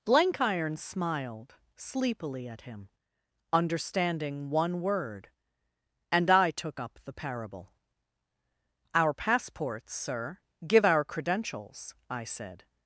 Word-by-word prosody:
Blenkiron 230 - +3
smiled 140 -11 -5 0.2
sleepily 170 - -4
at 115 -2 -13
him, 105 -5 -15 0.6
understanding 165 -3 0
one 170 +4 +1
word, 170 - -3 0.8
and 175 0 +4
I 185 -1 +8
took 155 -2 -7
up 120 -3 -9
the 135 - -11
parable. 110 - -9 1.2
"Our 160 -2 +5
passports, 160 - -2
Sir, 125 +9 -5 0.3
give 215 +3 +7
our 165 -6 +7
credentials," 165 - -5 0.2
I - - -5
said. - - -9
160 Hz, 105 wpm, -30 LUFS, 125-185 Hz, 1.2 s, I